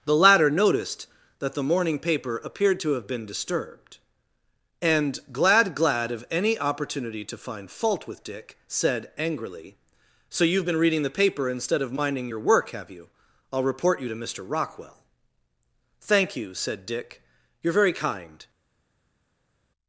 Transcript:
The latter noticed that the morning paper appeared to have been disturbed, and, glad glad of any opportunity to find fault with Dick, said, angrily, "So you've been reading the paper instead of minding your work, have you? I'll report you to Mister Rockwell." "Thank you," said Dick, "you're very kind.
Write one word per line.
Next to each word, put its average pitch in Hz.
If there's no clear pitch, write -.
The 147
latter 175
noticed 151
that 139
the 139
morning 160
paper 139
appeared 190
to 151
have 120
been 113
disturbed, 101
and, 151
glad 185
glad 123
of 117
any 208
opportunity 131
to 107
find 104
fault -
with -
Dick, 107
said, 123
angrily, 107
"So -
you've 175
been 165
reading 160
the 139
paper 151
instead 127
of 123
minding 139
your 113
work, 170
have 98
you? 85
I'll 131
report 165
you 127
to 113
Mister 113
Rockwell." 113
"Thank 202
you," 104
said 101
Dick, 117
"you're 165
very 196
kind. 92